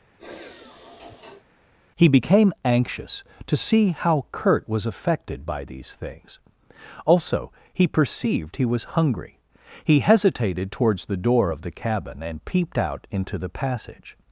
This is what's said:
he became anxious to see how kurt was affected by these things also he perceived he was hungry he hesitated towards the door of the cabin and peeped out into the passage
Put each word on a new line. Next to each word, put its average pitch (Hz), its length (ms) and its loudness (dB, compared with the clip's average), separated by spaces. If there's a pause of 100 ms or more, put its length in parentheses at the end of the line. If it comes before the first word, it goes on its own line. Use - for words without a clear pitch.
(2000)
he 170 120 6
became 185 440 4 (120)
anxious - 580 -2 (240)
to 147 100 0
see 214 340 2
how 156 420 0
kurt - 360 0
was 110 180 -2
affected 80 600 -4
by 73 180 -6
these 67 300 -14
things - 440 -14 (640)
also 151 460 2 (200)
he 180 160 4
perceived 139 680 0
he 131 80 0
was 117 300 -2
hungry 123 460 0 (440)
he 151 160 6
hesitated 107 680 2
towards 110 360 0
the 101 100 -2
door 104 340 2
of 76 120 -6
the 90 80 -6
cabin 85 520 -6
and 80 220 -8
peeped 175 340 -2
out 76 320 -4
into 98 260 -4
the 85 140 -6
passage - 680 -8 (140)